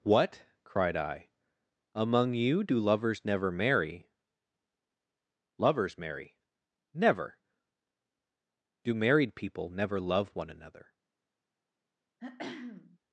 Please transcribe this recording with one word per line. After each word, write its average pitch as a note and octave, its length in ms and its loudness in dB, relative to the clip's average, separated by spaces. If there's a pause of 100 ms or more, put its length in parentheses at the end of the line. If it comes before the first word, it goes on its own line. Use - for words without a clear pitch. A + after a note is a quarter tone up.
"What!" A2 420 4 (180)
cried F2 340 0
I, D2+ 320 -6 (640)
"among A#2+ 400 2
you B2+ 300 0
do C3 160 0
lovers G#2+ 440 0
never F#2+ 280 0
marry?" F2+ 580 -2 (1500)
"Lovers A2+ 360 0
marry? D2+ 440 -12 (520)
Never!" D3+ 460 0 (1500)
"Do A#2 120 0
married A#2+ 400 2
people F#2 340 -8
never G2 300 -4
love F#2 360 0
one E2 140 -8
another?" - 420 -20 (2250)